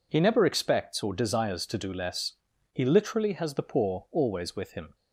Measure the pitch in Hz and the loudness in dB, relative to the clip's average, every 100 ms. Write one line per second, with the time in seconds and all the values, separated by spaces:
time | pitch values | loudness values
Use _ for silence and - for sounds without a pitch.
0 | _ 151 190 233 170 - - 120 - - | _ 2 4 6 4 2 0 0 0 -4
1 | 104 95 117 113 113 87 - 107 95 92 | -4 -2 0 0 0 -2 -4 -6 -4 -4
2 | 90 - - _ _ _ _ - 127 185 | -4 -4 -8 _ _ _ _ -2 4 4
3 | 214 220 214 175 160 143 - 147 101 92 | 4 -4 -2 -4 -4 -4 -2 0 0 -4
4 | - 175 127 92 87 - 92 - 80 _ | -4 0 0 -2 -6 -8 -8 -10 -14 _
5 | _ | _